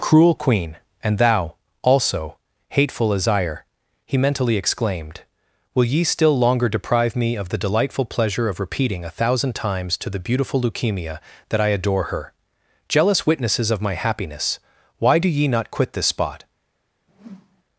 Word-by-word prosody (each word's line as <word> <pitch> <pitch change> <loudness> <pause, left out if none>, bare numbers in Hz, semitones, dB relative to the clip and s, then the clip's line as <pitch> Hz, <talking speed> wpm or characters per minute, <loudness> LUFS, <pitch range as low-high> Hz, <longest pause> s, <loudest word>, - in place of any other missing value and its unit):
"Cruel 165 +2 +7
Queen, 95 - -1 0.3
and 105 -1 0
thou, 110 -9 +3 0.3
also, 125 - +2 0.3
hateful 135 -6 +1
Azire!" 95 -5 0 0.5
he 135 - 0
mentally 130 -4 +1
exclaimed; 95 -6 -2 0.5
"will 125 - +5
ye 140 +8 +1
still 155 -2 +4
longer 125 -1 +3
deprive 120 +2 0
me 120 -1 0
of 100 -4 -6
the - - -2
delightful 115 +6 -1
pleasure 115 0 -1
of 95 - -6
repeating 100 -2 -3
a 85 - -9
thousand 125 +6 0
times 95 -6 -2
to - - -6
the 100 - -5
beautiful 130 +8 -1
Leukemia 100 -9 -3 0.3
that 110 - +1
I 105 - +2
adore 95 -2 0
her! - - -7 0.6
Jealous 180 +4 +3
witnesses 120 -7 +2
of 115 -3 0
my 105 -2 -2
happiness, 90 -6 -3 0.4
why - - +4
do 185 +2 +1
ye 145 -3 +1
not 115 -4 -1
quit - - -2
this - - +1
spot? - - -1
115 Hz, 150 wpm, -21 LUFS, 95-130 Hz, 0.6 s, Cruel